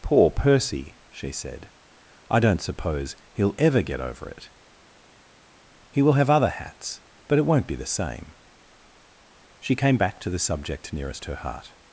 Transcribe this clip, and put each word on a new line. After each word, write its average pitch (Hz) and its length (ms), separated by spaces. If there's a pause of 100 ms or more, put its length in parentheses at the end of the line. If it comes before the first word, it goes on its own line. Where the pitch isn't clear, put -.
"Poor 107 300
Percy!" 120 640 (140)
she - 200
said. - 380 (580)
"I 113 120
don't 107 220
suppose 71 540 (180)
he'll 101 260
ever 139 240
get 67 180
over 64 260
it. - 220 (1400)
He 139 100
will 143 120
have 139 160
other 139 200
hats, - 500 (280)
but 147 100
it 151 80
won't 151 220
be 69 80
the - 100
same." 78 480 (1300)
She - 160
came 135 220
back 95 240
to 92 100
the 90 80
subject 73 540
nearest 69 340
her 71 100
heart. - 380 (180)